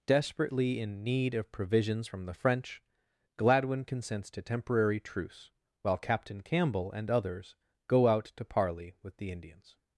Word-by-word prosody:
Desperately 135 -3 +2
in 105 -2 -7
need 130 +1 +1
of 110 -1 -3
provisions 110 +3 +1
from 100 -4 -9
the 90 - -8
French, 125 +6 0 0.5
Gladwin 130 +3 +4
consents 115 -6 -6
to 100 - -9
temporary 110 0 +1
truce - - -9 0.3
while - - +1
Captain 100 -1 -3
Campbell 115 - 0
and 105 +1 -7
others 95 -6 -1 0.3
go 125 -1 +7
out 110 -1 +4
to - - -8
parley 85 -1 -1
with 95 -2 -15
the 100 -2 -7
Indians. 85 +1 -15
110 Hz, 150 wpm, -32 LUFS, 100-125 Hz, 0.5 s, go